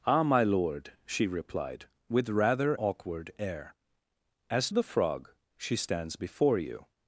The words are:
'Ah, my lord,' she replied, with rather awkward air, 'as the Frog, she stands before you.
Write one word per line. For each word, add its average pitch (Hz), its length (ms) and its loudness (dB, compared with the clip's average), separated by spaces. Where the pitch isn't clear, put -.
'Ah, 147 180 4
my 135 200 6
lord,' 87 500 0
she - 220 0
replied, 80 580 -6
with 120 200 0
rather 127 460 2
awkward 90 640 -4
air, 85 360 -6
'as 123 200 -2
the 226 120 0
Frog, 76 480 0
she - 200 -4
stands 82 400 -4
before 117 420 0
you. 60 280 -8